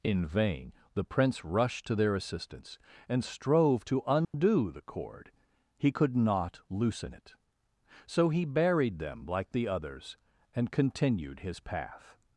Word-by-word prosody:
In 95 -5 +1
vain 85 -6 -1 0.2
the - - -1
Prince 130 -7 +1
rushed 115 +8 0
to 115 - 0
their 105 -1 +3
assistance 95 - -8 0.3
and 125 0 0
strove 140 - +3
to 130 0 0
undo 155 - +3
the - - -15
cord. - - -11 0.5
He 140 - +3
could 140 -2 +1
not 100 -7 +1
loosen 105 +3 -2
it; - - -20 0.7
so 170 0 +3
he 170 +2 +1
buried 145 - +2
them 75 -1 -8
like 95 +2 -4
the 120 -2 -1
others 95 -2 -6 0.4
and 120 -1 -1
continued 115 - 0
his - - -8
path. - - -9
120 Hz, 145 wpm, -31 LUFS, 95-140 Hz, 0.7 s, their